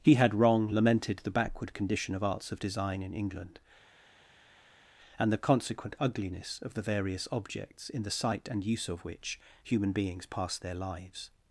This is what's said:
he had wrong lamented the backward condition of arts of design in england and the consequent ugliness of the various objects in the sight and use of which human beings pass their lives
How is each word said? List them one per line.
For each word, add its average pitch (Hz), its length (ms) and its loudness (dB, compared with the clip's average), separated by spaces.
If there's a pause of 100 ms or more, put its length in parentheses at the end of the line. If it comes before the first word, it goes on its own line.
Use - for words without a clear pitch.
he 151 120 10
had 120 180 6
wrong 110 420 4
lamented 110 460 4
the 107 100 -4
backward - 440 -2
condition 98 420 -2
of 98 80 -2
arts - 300 -2
of 90 60 -10
design 98 420 -4
in 95 120 -8
england 92 460 -6 (1600)
and 110 140 4
the 110 40 2
consequent - 640 0
ugliness 98 640 -4
of - 120 -10
the 113 60 -4
various 98 500 -2
objects - 580 -8
in 123 140 -6
the 101 80 -6
sight - 380 -2
and 104 140 -4
use 113 240 -2
of 87 180 -6
which - 360 -10 (240)
human 101 300 0
beings 92 340 -2
pass - 320 -4
their 90 160 -6
lives 92 560 -10 (200)